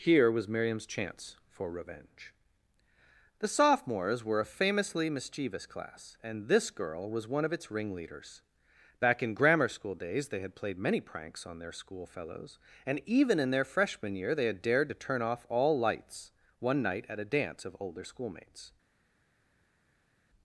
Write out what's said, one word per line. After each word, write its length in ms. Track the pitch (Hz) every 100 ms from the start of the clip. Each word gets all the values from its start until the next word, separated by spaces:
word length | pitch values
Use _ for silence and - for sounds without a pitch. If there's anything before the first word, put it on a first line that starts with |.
Here 280 | 170 165 117
was 160 | 113 101
Miriam's 400 | 113 113 110 -
chance 480 | - 90 - - - _
for 220 | - 90
revenge. 640 | 87 80 76 73 - - _ _ _ _ _ _ _ _ _ _ _
The 100 | 214
sophomores 720 | - 294 277 - 104 90 120
were 160 | 110 107
a 60 | 107
famously 640 | - 190 202 196 165 160
mischievous 560 | 139 - - 127 92 -
class, 500 | - 82 - - -
and 240 | 113 110 107
this 220 | - -
girl 400 | - 85 80 101
was 180 | 113 110
one 160 | 143
of 80 | 156
its 180 | 165 -
ringleaders. 720 | 107 107 92 80 71 - - _ _ _ _ - _
Back 200 | 120 120
in 120 | 117
Grammar 340 | 104 147 165 120
School 280 | - 104 87
days 340 | 87 113 143
they 100 | 101
had 160 | 95 -
played 220 | 104 90
many 240 | 120 214
pranks 440 | - 85 78 - 87
on 140 | 82
their 140 | 85
school 320 | - - 92 87
fellows, 540 | 92 82 87 - - - - -
and 160 | 143 -
even 340 | 247 269 175
in 100 | 131
their 160 | 131 135
freshman 500 | - 196 - 104 98
year 180 | 95
they 120 | 151 117
had 160 | 95
dared 280 | 113 123 151
to 60 |
turn 280 | 104 - 131
off 240 | 113 120 -
all 300 | 117 143 160
lights, 520 | 110 80 - - - _ _ _
one 240 | 120 143
night 240 | 107 95 107
at 100 | 107
a 60 |
dance 400 | 101 147 92 -
of 100 | 95 87
older 260 | 98 85
schoolmates. 680 | 92 - 123 80 - - - _ _ _ _ _ _ _ _ _ _ _ _ _ _ _ _ _